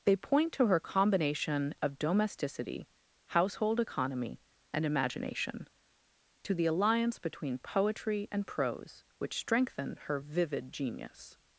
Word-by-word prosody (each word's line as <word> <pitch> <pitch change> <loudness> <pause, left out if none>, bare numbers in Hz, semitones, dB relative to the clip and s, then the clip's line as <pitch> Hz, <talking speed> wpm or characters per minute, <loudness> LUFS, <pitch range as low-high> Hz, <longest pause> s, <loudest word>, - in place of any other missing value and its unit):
They 195 - +7
point 290 - +2
to 260 - +5
her 190 -6 +5
combination 155 -7 +2
of 140 -1 -1
domesticity, 170 -3 -1 0.4
household 210 +6 +2
economy, 130 - -2 0.3
and 155 - +1
imagination; 140 -4 -1 0.7
to 195 - -1
the 170 -1 +1
alliance 225 +8 +3
between 140 -6 -4
poetry 210 - 0
and 205 -1 -2
prose - - -3 0.2
which - - -4
strengthened 235 - 0
her 145 -1 -2
vivid 145 -2 -2
genius. 115 - -7
170 Hz, 120 wpm, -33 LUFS, 145-210 Hz, 0.7 s, They